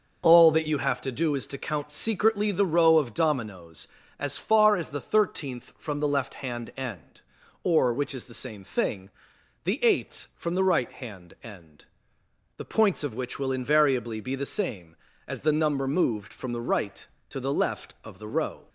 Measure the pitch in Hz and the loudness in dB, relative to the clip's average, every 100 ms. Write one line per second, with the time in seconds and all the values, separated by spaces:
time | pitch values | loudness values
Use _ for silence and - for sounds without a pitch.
0 | _ _ 160 170 165 156 156 143 135 120 | _ _ 6 8 8 6 0 0 0 -2
1 | 135 117 160 143 - 135 - 151 147 - | -4 -2 0 0 -4 -8 -4 -4 -2 -2
2 | - 196 220 202 214 175 190 165 165 160 | -2 2 2 2 -2 0 2 4 6 6
3 | 127 110 160 139 107 95 85 82 - - | 2 0 0 0 -4 -10 -10 -10 -10 -12
4 | _ - 143 - - 214 214 190 156 139 | _ -8 -4 -4 2 4 4 2 -2 -6
5 | - 214 208 - 143 123 - _ - 147 | 0 2 2 -2 -4 -8 -10 _ -6 -2
6 | 147 143 127 - 131 120 117 - 131 92 | 0 0 -2 -8 -6 -6 -6 -6 -6 -6
7 | - - _ _ - _ 185 160 127 120 | -14 -20 _ _ -20 _ 2 4 2 0
8 | 143 131 - 113 123 104 95 - 185 101 | -2 -4 -6 -4 -4 -8 -4 -2 0 -2
9 | 92 _ _ _ _ _ - 214 240 156 | -12 _ _ _ _ _ -4 0 2 2
10 | 110 - - _ 170 180 190 160 120 - | -4 -16 -18 _ -4 0 2 2 -2 -10
11 | 120 95 87 - 120 95 82 76 - _ | -12 -12 -16 -16 -14 -14 -16 -20 -20 _
12 | _ _ _ _ _ - 127 - 214 - | _ _ _ _ _ -14 -4 2 2 2
13 | 143 110 127 - 135 131 123 151 147 127 | -4 -4 -6 -4 -2 -2 2 4 4 2
14 | 113 110 104 131 139 - 170 98 82 - | -2 -6 -4 -4 -2 0 -2 -4 -14 -20
15 | _ _ - 139 156 151 156 139 135 160 | _ _ -10 -2 0 2 0 0 -2 0
16 | 151 107 98 - 123 120 123 180 104 - | 0 0 -8 -8 -6 -4 -2 -2 -2 -10
17 | - _ _ 135 131 156 165 107 - - | -18 _ _ -6 -4 -2 -2 -4 -12 -14
18 | 113 92 107 139 123 78 - | -16 -12 -4 -4 -4 -8 -18